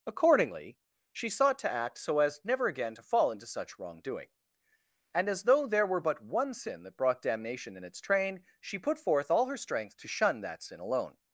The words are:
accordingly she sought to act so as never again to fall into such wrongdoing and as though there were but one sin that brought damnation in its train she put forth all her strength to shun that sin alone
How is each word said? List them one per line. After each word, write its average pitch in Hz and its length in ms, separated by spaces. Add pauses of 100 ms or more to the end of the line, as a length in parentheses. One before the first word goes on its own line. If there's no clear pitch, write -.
accordingly 143 720 (320)
she - 180
sought 269 300
to - 120
act 120 260
so 151 220
as 147 240
never 247 240
again 123 280
to - 80
fall 196 300
into 107 140
such - 320
wrongdoing 87 500 (880)
and 185 140
as 190 140
though 277 240
there 214 200
were 185 140
but 156 220
one 233 320
sin 87 300
that 92 120
brought 127 260
damnation 113 540
in 92 80
its 90 160
train 190 440 (160)
she - 180
put 294 200
forth 143 320
all 220 160
her 269 100
strength 110 420
to - 100
shun 160 320
that 87 220
sin 80 180
alone 98 360 (180)